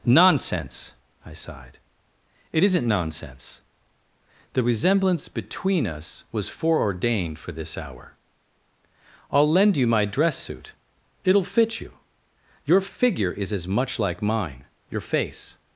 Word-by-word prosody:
"Nonsense!" 125 - +4 0.3
I - - -12
sighed. - - -11 0.7
"It 160 - +2
isn't 180 -10 +3
nonsense. 80 - -3 0.9
The 130 - +2
resemblance 180 - +2
between 185 - -1
us 80 -1 -6
was - - -2
foreordained 100 - 0
for - - -8
this 80 -1 -5
hour. 70 -7 -11 1.1
I'll 145 +1 +4
lend 190 +3 +5
you 125 -3 +3
my 110 -2 +3
dress 145 +10 +1
suit - - -7 0.5
it'll 195 +1 +5
fit 225 +3 +1
you - - -12 0.7
your 190 +3 +5
figure 195 - 0
is 100 +1 -4
as 95 -4 -2
much 125 +7 -1
like 90 -5 -1
mine 100 - -2 0.2
your - - -4
face. - - -3
115 Hz, 125 wpm, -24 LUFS, -, 1.1 s, lend